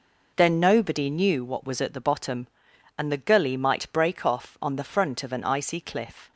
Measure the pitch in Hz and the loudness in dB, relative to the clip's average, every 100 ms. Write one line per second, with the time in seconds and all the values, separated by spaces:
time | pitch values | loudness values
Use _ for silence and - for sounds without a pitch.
0 | _ _ _ - 170 165 180 220 180 151 | _ _ _ 2 4 6 4 4 2 -2
1 | 139 151 196 147 123 127 131 127 139 135 | -2 0 0 0 -2 -6 -6 -4 -6 -2
2 | 143 143 - 123 123 _ _ _ _ - | -2 -2 -4 -6 -8 _ _ _ _ -6
3 | 151 143 - 214 139 131 135 - - 160 | -4 -2 4 4 4 0 0 0 -2 0
4 | 165 - 135 123 - _ 147 139 139 202 | 0 0 -2 -2 -6 _ -6 -4 -4 -2
5 | 180 120 127 127 98 139 - 170 - - | -2 -4 -6 -4 -2 -2 -4 -10 -8 -10
6 | 113 - - | -10 -16 -20